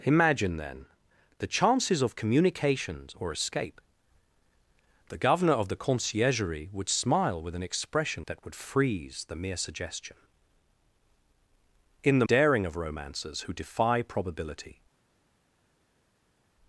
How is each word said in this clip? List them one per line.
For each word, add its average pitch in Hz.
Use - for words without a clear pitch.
Imagine, 135
then, 67
the 101
chances 208
of 120
communications 131
or 87
escape! -
The 92
governor 160
of 107
the 95
Conciergerie 107
would 101
smile 135
with 82
an 87
expression -
that -
would 82
freeze 101
the 80
mere 90
suggestion -
in 139
the 120
daring 127
of 78
romancers 78
who -
defy 120
probability. 85